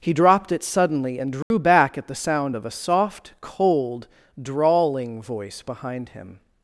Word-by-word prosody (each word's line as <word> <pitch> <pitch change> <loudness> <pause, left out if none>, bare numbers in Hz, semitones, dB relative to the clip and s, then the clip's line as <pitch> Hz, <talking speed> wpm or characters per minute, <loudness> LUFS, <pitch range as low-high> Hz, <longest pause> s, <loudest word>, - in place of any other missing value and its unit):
He 170 - -1
dropped 185 +3 +5
it 170 - -2
suddenly 145 -9 0
and 135 0 -4
drew 155 +12 -2
back 170 -4 +5
at 140 - -9
the 135 - -10
sound 140 -3 -2
of 110 -2 -8
a 115 - -9
soft, 195 - -2
cold, 130 -12 -1 0.3
drawling 135 -4 0
voice 105 -3 -10
behind 125 -1 -10
him. 90 +1 -19
135 Hz, 165 wpm, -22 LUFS, 125-170 Hz, 0.3 s, dropped